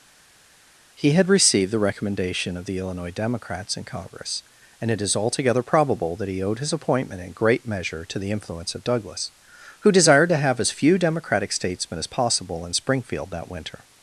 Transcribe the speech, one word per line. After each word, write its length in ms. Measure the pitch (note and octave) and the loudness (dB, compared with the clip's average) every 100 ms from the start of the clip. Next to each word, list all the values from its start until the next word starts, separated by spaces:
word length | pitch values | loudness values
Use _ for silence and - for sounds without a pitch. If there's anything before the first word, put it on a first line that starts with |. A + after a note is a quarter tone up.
| _ _ _ _ _ _ _ _ _ | _ _ _ _ _ _ _ _ _
He 180 | - C#3+ | 0 4
had 140 | D#3+ F3+ | 4 4
received 440 | G3 - G#2 F#2+ | 4 6 4 2
the 80 | A2+ | 2
recommendation 760 | G2+ - G#2 G2 F#2 F#2 G#2 | 0 0 -4 -2 -4 -4 -6
of 100 | F2+ | -6
the 120 | F#2+ F#2 | -6 -6
Illinois 340 | F#2 F2+ F2 | -6 -6 -8
Democrats 640 | F2+ A2 A#2+ - F2+ G2 - | -4 -4 -4 -8 -10 -8 -10
in 60 | |
Congress, 600 | - B2 F#2 - - - - _ - _ | -8 -12 -12 -14 -10 -10 -12 _ -20 _
and 120 | A2+ | -2
it 100 | G#2 | -2
is 160 | G2+ G#2+ | 0 0
altogether 460 | A2+ - C3 A#2 | 0 0 2 2
probable 520 | - E3 C#3+ G#2 E2 F2+ | 2 2 2 0 -2 -4
that 120 | G2 | -4
he 140 | F#2+ | -2
owed 160 | F#2+ A2 | -2 -2
his 140 | D3 | -4
appointment 480 | D#3+ - C3 - F#2 | -4 -2 -2 -2 -10
in 120 | F2+ | -12
great 340 | F#2 A2 C3 A#2 | 0 2 2 0
measure 380 | G2+ E2+ D#2+ | -6 -6 -8
to 140 | E2 G#2+ | -8 -6
the 120 | G2 | -4
influence 440 | G#2+ - E2+ E2+ | -4 -6 -10 -10
of 80 | - | -6
Douglas, 480 | A#2+ A#2+ G2 - - _ _ - - - | -2 -2 -2 -10 -10 _ _ -20 -20 2
who 100 | G#3+ | 6
desired 380 | F#3 E3 C#3+ E3+ | 8 8 8 6
to 80 | D#3 | 2
have 220 | D#3 B2+ | 2 0
as 120 | G#2 | -2
few 280 | - C#3+ F#3 | 2 4 4
Democratic 540 | E3+ D#3+ - G2+ G2 | 2 -2 -2 -2 0
statesmen 460 | - F#2+ F2+ - E2+ | -4 -4 -4 -6 -8
as 80 | - | -6
possible 580 | - A#2+ - F2+ E2 | -2 0 -2 -4 -8
in 100 | F2 | -4
Springfield 560 | F2 - C3 - - E2+ | -4 0 -2 -2 -8 -6
that 180 | F2 - | -10 -10
winter. 360 | F2+ - - - _ | -10 -12 -16 -20 _